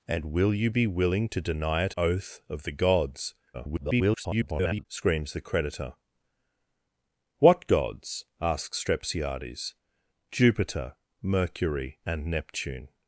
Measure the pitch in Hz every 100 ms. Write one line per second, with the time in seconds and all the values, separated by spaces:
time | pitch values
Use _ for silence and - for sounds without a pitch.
0 | - 82 76 82 101 104 113 117 117 90
1 | 90 95 113 - 85 78 78 80 95 -
2 | 85 92 - - _ 80 78 73 92 92
3 | 69 64 - _ _ 62 65 78 69 123
4 | 98 110 - 110 - 78 90 104 - -
5 | 98 78 73 - - 87 73 - 65 -
6 | _ _ _ _ _ _ _ _ _ _
7 | _ _ _ _ 156 180 - 85 60 53
8 | - - - _ 82 76 - - - 82
9 | - 85 71 67 64 58 - _ _ _
10 | _ _ _ - 123 110 95 80 62 -
11 | _ _ 95 95 90 - 85 71 65 -
12 | - 82 76 80 - - - 65 71 _